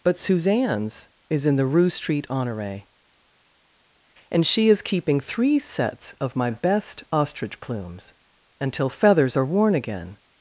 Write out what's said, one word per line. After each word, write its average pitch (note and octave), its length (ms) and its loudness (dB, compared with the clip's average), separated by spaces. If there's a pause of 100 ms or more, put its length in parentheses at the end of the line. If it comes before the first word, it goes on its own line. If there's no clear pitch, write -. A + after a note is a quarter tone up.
But F3+ 140 2
Suzanne's F3+ 920 0 (200)
is C#3+ 160 -2
in D3 100 4
the C3+ 100 2
Rue E3+ 240 4
Street D3 380 -4
Honore, G#2+ 580 -4 (1500)
and E3 160 2
she A3 240 2
is G3+ 100 6
keeping D#3 400 0
three C#4 380 0
sets - 600 -6
of C3+ 180 -4
my B2 140 0
best F#3 520 -2 (100)
ostrich D3 480 -4
plumes, F#2+ 540 -10 (440)
until C3+ 300 -2
feathers E3 480 4
are C3+ 80 2
worn G3+ 300 2
again G2+ 420 -6 (240)